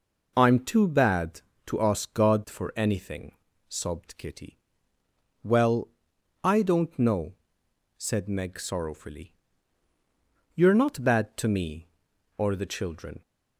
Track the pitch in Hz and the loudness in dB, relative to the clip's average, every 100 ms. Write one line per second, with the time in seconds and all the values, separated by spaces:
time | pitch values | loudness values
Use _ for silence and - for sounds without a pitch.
0 | _ _ _ - 123 123 - 226 196 139 | _ _ _ 4 6 4 2 0 2 4
1 | 120 92 85 - _ _ - - 107 101 | 2 2 -4 -10 _ _ -8 -2 0 0
2 | - - 107 107 104 - 90 - 107 95 | -4 2 4 4 -2 -10 -8 -2 -2 -2
3 | - 76 82 _ _ _ _ - 90 82 | -6 -14 -14 _ _ _ _ -8 -6 -8
4 | - - 78 - 90 _ _ _ _ _ | -12 -14 -14 -14 -20 _ _ _ _ _
5 | _ _ _ _ 104 117 117 117 - _ | _ _ _ _ 0 2 4 0 -6 _
6 | _ _ _ _ 180 214 190 170 165 - | _ _ _ _ 0 2 2 0 0 0
7 | 117 95 78 - _ _ _ _ _ _ | 0 0 -6 -14 _ _ _ _ _ _
8 | - 110 98 98 92 - - 92 80 76 | -6 -4 -4 -6 -6 -10 -8 -6 -8 -10
9 | - 76 85 _ _ _ _ _ _ _ | -16 -16 -18 _ _ _ _ _ _ _
10 | _ _ _ _ _ - 180 214 285 - | _ _ _ _ _ 2 4 6 2 0
11 | 127 113 110 - 113 98 82 78 - _ | 2 2 0 -4 -2 0 -2 -8 -18 _
12 | _ _ _ - 104 95 95 - 92 82 | _ _ _ -4 -4 -2 -6 -6 -8 -8
13 | 82 85 _ _ _ | -14 -16 _ _ _